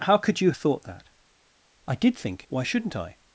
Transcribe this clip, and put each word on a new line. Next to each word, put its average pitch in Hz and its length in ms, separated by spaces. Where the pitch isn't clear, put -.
How 202 160
could - 240
you 185 120
thought - 300
that?'« - 260
I 135 80
did 247 220
think. - 320
Why 131 140
shouldn't 220 320
I 85 220